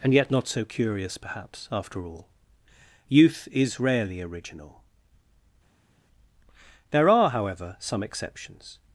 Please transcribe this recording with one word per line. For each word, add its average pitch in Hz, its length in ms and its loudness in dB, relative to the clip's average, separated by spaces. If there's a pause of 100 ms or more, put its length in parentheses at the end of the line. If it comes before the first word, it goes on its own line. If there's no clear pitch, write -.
And 135 120 4
yet 139 180 4
not 127 160 2
so 113 180 -4
curious, 104 520 -4
perhaps, - 540 -14
after 95 340 -6
all. 82 220 -14 (800)
Youth 160 440 6
is 131 280 0
rarely 113 420 0
original. 85 600 -14 (2000)
There 151 200 4
are, 220 200 6
however, 95 520 -4
some 104 240 -4
exceptions. - 720 -14 (160)